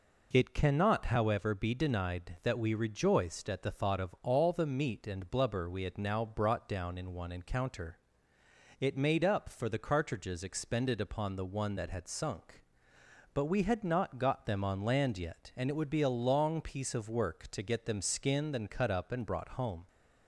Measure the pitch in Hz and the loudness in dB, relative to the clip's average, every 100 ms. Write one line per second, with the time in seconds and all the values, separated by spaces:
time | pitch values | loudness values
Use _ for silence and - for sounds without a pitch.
0 | _ _ _ 127 120 - 147 143 208 196 | _ _ _ 4 4 4 4 6 6 4
1 | - 120 110 104 107 101 113 127 156 107 | 2 2 4 2 0 0 0 0 2 2
2 | 90 87 87 - 123 113 110 110 113 104 | 0 -4 -6 -4 -2 2 0 2 0 2
3 | 185 175 87 - - 95 107 - 101 95 | 4 4 2 -6 -6 -4 -4 0 0 0
4 | 92 - 127 131 170 175 156 131 147 98 | -2 -6 0 4 4 2 -2 0 -2 -4
5 | 110 95 90 123 131 101 87 95 92 - | -6 -6 -2 0 2 0 -2 -4 -4 -4
6 | 101 107 113 110 107 117 - 98 87 90 | -2 -2 -2 0 2 2 -2 -4 -4 -6
7 | 92 90 87 87 - 131 131 - 85 - | -8 -8 -8 -8 -4 -2 -2 -6 -10 -12
8 | _ _ _ _ _ - - - 135 135 | _ _ _ _ _ -20 -20 -2 -2 2
9 | 143 160 175 196 - - 117 107 - 147 | 2 4 4 2 -2 -6 -4 -2 2 0
10 | 156 104 95 87 92 - - 120 131 107 | 2 -4 -4 -4 -6 -8 -4 0 0 0
11 | 101 - 101 95 92 101 104 98 82 92 | -2 -2 -4 -4 -4 -2 -2 -2 -4 -6
12 | - - 156 92 - - _ _ _ - | -8 -4 -4 -4 -12 -20 _ _ _ -20
13 | - - - - 147 202 185 233 180 165 | -20 -20 -4 -2 2 2 4 2 2 2
14 | 190 127 127 - - 101 98 98 104 135 | 0 0 0 0 -2 0 0 0 2 2
15 | 135 92 82 - - - 127 147 147 156 | 2 -2 -6 -8 -16 -4 -2 -2 -2 2
16 | 143 120 123 139 156 160 - 139 131 127 | 2 2 2 4 2 0 -6 -8 -4 -4
17 | 107 117 95 - - - 101 117 - 104 | -2 0 0 -2 -10 -8 -2 -2 -2 -4
18 | - - 139 139 151 135 104 - 120 92 | -2 -2 0 0 -2 -4 -6 -2 0 0
19 | - 123 104 87 - - 123 85 90 _ | -2 -6 -2 -4 -4 -4 -4 -6 -14 _
20 | _ _ | _ _